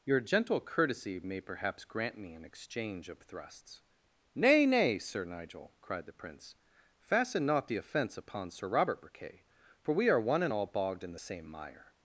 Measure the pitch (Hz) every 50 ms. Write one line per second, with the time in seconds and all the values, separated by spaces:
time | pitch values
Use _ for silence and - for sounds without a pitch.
0 | _ 139 135 131 110 - 185 214 233 - 226 147 - - - - 165 143 117 -
1 | - 104 92 92 85 95 95 95 - - 90 - - 98 - - - _ - 110
2 | 113 120 - 104 101 85 82 80 80 - - - - - - 120 110 107 98 87
3 | 80 90 82 _ - - 95 85 76 - - - - - - - _ _ _ _
4 | _ _ _ _ _ _ _ - 208 262 294 302 294 269 262 247 196 131 104 90
5 | - - - 107 90 85 87 85 85 80 - 80 - - _ _ - - 98 87
6 | 73 - - - - 85 73 - - - - _ _ _ _ - _ _ _ _
7 | _ - - 226 254 247 - 185 147 139 151 143 - - 117 98 - - - 156
8 | 127 104 - - - - - 104 92 87 - - 101 92 107 139 180 151 104 -
9 | - - - - 92 - - - _ _ _ _ - - - _ _ - 151 175
10 | 240 233 170 120 107 113 143 170 180 156 110 104 101 95 - 104 95 95 95 85
11 | 95 87 87 80 - - 101 87 80 78 78 78 76 71 - - - - _ _